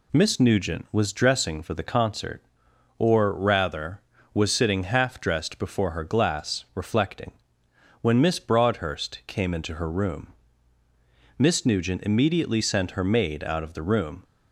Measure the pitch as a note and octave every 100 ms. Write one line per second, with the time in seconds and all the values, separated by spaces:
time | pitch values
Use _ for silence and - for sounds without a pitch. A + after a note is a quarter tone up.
0 | _ C#3+ G#3+ - B2 G#2 F2 E2+ - G#2
1 | G2+ - B2 C3 - D#2 - D#2+ - B2
2 | A2 - E2 - _ _ _ _ _ _
3 | A2+ A2+ G#2 E2+ G2 G2 F#2 D#2+ D#2+ G2
4 | _ _ _ G2+ G#2 - A#2 F#2+ F#2 B2+
5 | B2+ - G2 D#2+ - - F#2 - F#2+ E2
6 | D#2+ A2+ G2 D2+ - - - - - A2+
7 | G2 - - _ _ _ _ _ _ _
8 | A#2+ A#2 E3 E3+ - A2+ A#2+ G#2+ D#2 C#2+
9 | - - - - F#2 E2+ D#2 D#2+ E2 E2+
10 | G2+ D2+ - _ _ _ _ _ _ _
11 | _ _ _ - C#3+ F3+ C3 G2 F2 F2+
12 | G2+ G#2+ D3+ E3+ - A2+ - G#2 F2+ -
13 | F#2 A#2 F2 D2+ - D#2+ D#2 E2 D#2+ A2
14 | D#2 D2+ _ _ _